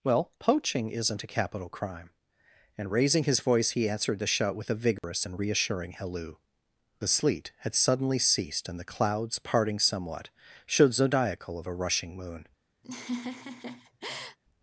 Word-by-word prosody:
Well, - - +1
poaching 225 - +1
isn't 110 -2 -1
a - - -12
capital 100 -4 -4
crime." 90 -4 -9 0.7
And 105 -2 -7
raising 140 - +3
his 135 -5 +4
voice 115 -3 +3
he 120 -3 0
answered 105 0 -1
the 105 - -5
shout 100 -2 +1
with 110 +2 -6
a - - 0
vigorous 105 -6 -1
and 90 +2 -8
reassuring 100 -3 -1
halloo. 90 -5 -9 0.6
The - - -6
sleet - - +2
had - - -7
suddenly 130 0 +3
ceased, - - +3
and 85 - -9
the 85 - -11
clouds 110 +2 -2
parting 110 -3 0
somewhat, 90 -7 +1 0.4
showed 140 -5 +6
zodiacal 130 -9 +1
of 85 - -13
a 90 - -6
rushing 90 -1 -1
moon. 85 -4 -12
105 Hz, 150 wpm, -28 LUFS, 90-120 Hz, 0.7 s, showed